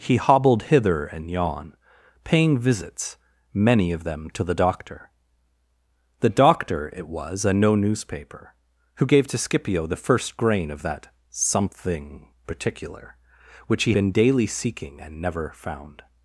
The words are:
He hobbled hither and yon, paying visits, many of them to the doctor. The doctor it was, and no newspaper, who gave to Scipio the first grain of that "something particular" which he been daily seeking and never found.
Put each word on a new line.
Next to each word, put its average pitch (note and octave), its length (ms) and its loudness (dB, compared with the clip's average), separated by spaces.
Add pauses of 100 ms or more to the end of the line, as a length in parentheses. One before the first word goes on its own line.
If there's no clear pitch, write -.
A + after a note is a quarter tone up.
He B2+ 160 2
hobbled C3 460 4
hither F#2+ 420 2
and D#2+ 240 -12
yon, E2+ 460 -4 (480)
paying D#3+ 340 4
visits, A#2 600 -2 (360)
many G2+ 380 4
of D#2+ 120 -4
them D#2+ 280 -8
to - 120 -6
the F2 120 -2
doctor. - 560 -2 (1080)
The A#2+ 80 4
doctor G2+ 680 2
it - 120 -12
was, D#2+ 380 -8
and G2 160 2
no G#2+ 140 4
newspaper, G2+ 800 -6 (400)
who C3+ 100 0
gave C#3 220 4
to - 100 -6
Scipio G2 480 -2
the E2+ 100 -4
first - 420 -2
grain G2+ 340 0
of D2 100 -12
that D#2 280 -8 (200)
"something E2+ 1000 -6 (180)
particular" - 680 -10 (520)
which A2 160 0
he A#2 100 2
been G2+ 180 2
daily A2+ 380 2
seeking - 520 -8
and D#2 220 -14
never E2 320 -6
found. D2 480 -14 (240)